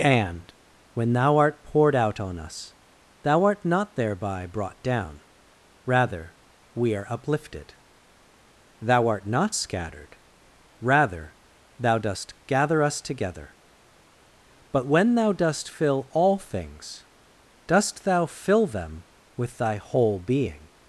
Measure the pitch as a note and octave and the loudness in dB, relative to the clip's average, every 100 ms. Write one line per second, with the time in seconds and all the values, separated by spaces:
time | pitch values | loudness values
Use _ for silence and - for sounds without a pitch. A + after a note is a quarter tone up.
0 | C#3 B2 F#2+ E2+ - _ _ _ _ - | 4 4 2 -6 -16 _ _ _ _ -2
1 | A#2 B2 C3+ D3+ D3 D3+ - D3+ D3+ C3+ | 0 2 4 4 4 0 -2 4 4 4
2 | G#2+ - F#2+ F2 D#2+ - - _ _ _ | 0 0 -8 -8 -12 -16 -18 _ _ _
3 | _ _ C#3+ D#3 G3+ G3+ E3+ F3 G#3 - | _ _ 0 4 2 0 0 -2 -2 -4
4 | A2 F#2+ G2+ F#2+ F2+ G#2 F#2+ - B2+ A#2+ | -4 -4 -6 -8 -8 -8 -8 -6 -4 -4
5 | E2+ D2 _ _ _ _ _ _ - B2+ | -4 -14 _ _ _ _ _ _ 0 2
6 | A#2+ F2 D#2+ _ _ _ _ A#2 A#2+ G2+ | 2 -4 -14 _ _ _ _ -2 0 -2
7 | G2+ A#2 - D3+ - D#2 C#2+ - _ _ | -6 -8 -4 -4 -4 -18 -18 -20 _ _
8 | _ _ _ _ _ _ _ _ A2+ B2 | _ _ _ _ _ _ _ _ 2 2
9 | A#2 G#2 G2 A#2+ G#3 - - F#2 E2 D2+ | 2 -2 -2 -2 -2 -4 -6 -8 -8 -14
10 | D2 - _ _ _ _ _ _ A#2 C#3+ | -20 -20 _ _ _ _ _ _ 2 4
11 | C3 F2 D#2 _ _ _ _ - A#2+ A2+ | 4 -2 -14 _ _ _ _ -2 2 2
12 | G#2+ F#2+ - - - C3 D3 D#3+ D3 - | 0 -6 -12 -18 -2 0 2 2 2 -2
13 | - C3 F#2+ E2 D2 _ _ _ _ _ | -10 -6 -6 -6 -16 _ _ _ _ _
14 | _ _ _ _ _ _ _ C3+ C3 D#3 | _ _ _ _ _ _ _ -4 2 2
15 | A3+ A#3+ A3 F#3 E3 D3 - - D3+ C3+ | 4 2 2 2 0 -2 -10 -2 0 0
16 | B2+ D#3 F#3 G3 - G2 D2+ D2 - - | -2 2 2 2 -4 -8 -8 -14 -18 -18
17 | - _ _ _ _ _ - F3 - - | -20 _ _ _ _ _ 2 2 2 -6
18 | G3+ F3+ E3 - - G#3+ G3 G#2+ D#2+ D#2 | -2 0 0 -4 2 2 2 -4 -10 -14
19 | - _ _ - A#2+ - A2+ G#2+ - C3 | -18 _ _ -8 -8 -2 -2 -2 -2 2
20 | A2+ G2 F#2 C3+ G#2+ D2+ - _ | 2 0 -2 -2 -2 -6 -20 _